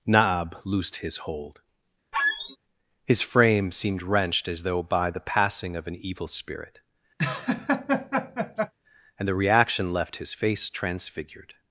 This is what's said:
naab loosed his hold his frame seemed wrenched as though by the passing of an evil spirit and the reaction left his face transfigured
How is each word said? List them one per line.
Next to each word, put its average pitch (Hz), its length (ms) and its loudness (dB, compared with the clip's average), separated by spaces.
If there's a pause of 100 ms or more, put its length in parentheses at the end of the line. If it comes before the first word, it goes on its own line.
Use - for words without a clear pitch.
naab 95 560 4
loosed 98 340 -2
his - 220 -2
hold 73 420 -8 (1400)
his - 180 2
frame 107 480 4
seemed 95 320 0
wrenched 92 460 0
as 85 160 -6
though 90 180 0
by 87 280 0
the 85 100 -6
passing 98 560 0
of 82 100 -6
an 87 100 -8
evil 90 300 -8
spirit - 540 -10 (2500)
and 101 80 -2
the 98 80 2
reaction 98 560 4
left 87 260 -2
his - 180 -8
face 110 340 -2
transfigured - 840 -8 (160)